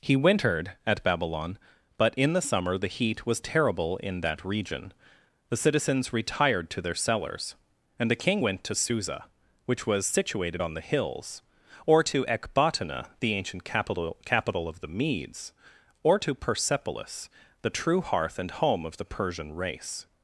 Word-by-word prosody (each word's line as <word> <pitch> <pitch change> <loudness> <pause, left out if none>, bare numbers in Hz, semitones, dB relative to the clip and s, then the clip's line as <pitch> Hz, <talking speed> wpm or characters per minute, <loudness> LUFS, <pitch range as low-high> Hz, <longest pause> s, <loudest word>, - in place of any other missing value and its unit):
He 140 - +4
wintered 135 - +4
at 105 -1 +2
Babylon, 85 +1 -1 0.4
but 110 - +4
in 140 +4 +4
the 185 - +3
summer 90 - +1
the 100 - -2
heat 110 +4 -2
was 115 0 +2
terrible 115 - +1
in 95 -3 -6
that 80 -2 -2
region; 100 0 -4 0.6
the 120 -1 -1
citizens 145 -3 +3
retired 115 - +2
to 95 - -4
their 85 -2 -3
cellars, - - -1 0.4
and 120 -1 +2
the 120 - +5
king 190 - +2
went 95 - 0
to - - -4
Susa, 115 -5 0 0.4
which 125 -2 -1
was 100 -3 +2
situated 95 - 0
on 85 -3 -2
the 80 - -7
hills, - - -3 0.4
or 160 +1 +8
to 135 -4 +1
Ecbatana, - - +1
the 110 -3 +2
ancient 95 -2 -5
capital 85 -1 -2
capital 85 - +1
of 80 - -9
the - - -9
Medes, - - -3 0.5
or - - +6
to - - -1
Persepolis, - - -2 0.3
the - - 0
true 175 +3 +2
hearth 80 - -1
and 90 -1 -5
home - - +1
of - - -9
the - - -7
Persian 80 -4 -5
race. 90 +1 -5
100 Hz, 165 wpm, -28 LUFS, 85-130 Hz, 0.6 s, or